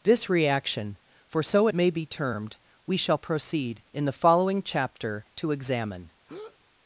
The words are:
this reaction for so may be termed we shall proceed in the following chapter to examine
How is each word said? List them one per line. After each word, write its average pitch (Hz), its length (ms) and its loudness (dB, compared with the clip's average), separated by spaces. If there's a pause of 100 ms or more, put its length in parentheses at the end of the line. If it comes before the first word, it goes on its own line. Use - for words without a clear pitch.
this 233 280 4
reaction 139 640 0 (300)
for 160 160 -2
so 208 300 4
may 175 160 2
be 160 160 -2
termed 110 520 -6 (280)
we 190 120 -2
shall 165 200 2
proceed 143 640 -4 (120)
in 147 140 -2
the 135 60 0
following 185 480 4
chapter 120 640 -4 (120)
to 156 160 -2
examine 117 580 -4 (760)